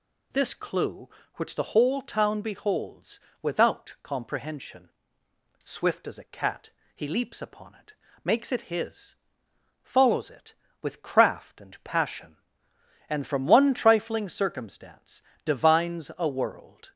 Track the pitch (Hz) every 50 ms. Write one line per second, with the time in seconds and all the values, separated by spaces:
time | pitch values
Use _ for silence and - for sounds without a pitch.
0 | _ _ _ _ _ _ - - - - - _ - - - 185 160 113 87 92
1 | 120 - - - - _ _ - 165 - - - 139 - - 214 240 254 269 277
2 | - - - 214 214 208 214 214 196 220 196 - - 208 190 147 107 92 - 87
3 | - - - - _ _ _ _ - 151 135 - 226 226 - - _ - - _
4 | - - 143 127 117 - 147 123 135 156 156 139 - - - - - _ _ _
5 | _ _ _ _ _ _ _ _ _ _ _ _ _ - - - - 175 - -
6 | - 143 113 - - _ - - 147 127 107 - - - _ _ _ _ _ _
7 | 151 139 160 233 247 - - - 139 - - - 95 - - - _ - - _
8 | _ _ _ _ _ 170 214 226 - - 269 226 - - 170 175 135 87 - -
9 | - - - _ _ _ _ _ _ _ _ _ _ _ _ _ _ - - 262
10 | 269 247 190 135 - - - - _ - _ _ _ _ _ _ - 143 - -
11 | - - - 214 226 175 95 87 - - - - 101 95 92 - _ - - 165
12 | 151 131 - - - 80 80 _ _ _ _ _ _ _ _ _ _ _ _ _
13 | _ _ 151 147 135 - 147 135 131 147 196 262 285 285 254 - - 220 226 214
14 | - - 220 220 214 180 - - 202 190 - 131 117 101 - - - 87 80 _
15 | _ - - - _ _ _ _ _ 156 147 120 147 160 160 165 170 170 170 170
16 | 143 - - - 175 151 135 131 127 110 87 85 - - - _ - - _